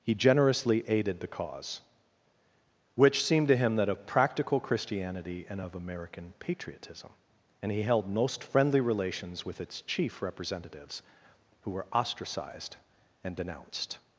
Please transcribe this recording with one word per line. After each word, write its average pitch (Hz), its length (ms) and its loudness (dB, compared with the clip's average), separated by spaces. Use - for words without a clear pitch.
He 113 120 2
generously 127 720 6
aided 104 320 2
the - 80 -8
cause, - 540 -8
which 139 280 6
seemed 156 260 4
to 135 60 8
him 120 200 2
that 101 140 4
of 95 180 -4
practical 139 520 2
Christianity 92 880 -4
and 98 140 -6
of 92 160 -8
American 87 640 -10
patriotism, - 720 -10
and 101 80 -4
he 104 120 -2
held 107 260 2
most 110 340 -2
friendly 139 380 4
relations 92 640 -2
with 90 160 -8
its - 220 -10
chief - 400 -4
representatives, 85 800 -8
who 110 80 -4
were 92 220 -6
ostracized - 840 -4
and 92 140 -6
denounced. - 640 -10